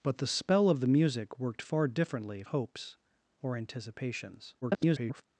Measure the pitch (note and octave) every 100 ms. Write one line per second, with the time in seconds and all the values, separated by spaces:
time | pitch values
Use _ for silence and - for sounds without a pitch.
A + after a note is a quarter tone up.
0 | C#3+ B2+ C3+ - - F#3+ G3+ C#3+ B2 C#3+
1 | D#3+ A#2+ G#2 - B2+ A2+ - D#3 D3 A#2+
2 | E3 B2 G#2 G2+ G2 D3 A2+ - - -
3 | _ _ _ _ C3+ A#2+ A2+ B2+ A2 -
4 | B2+ A#2 G2 F#2 - _ B2 - E3 C#3
5 | A#2+ C3+ _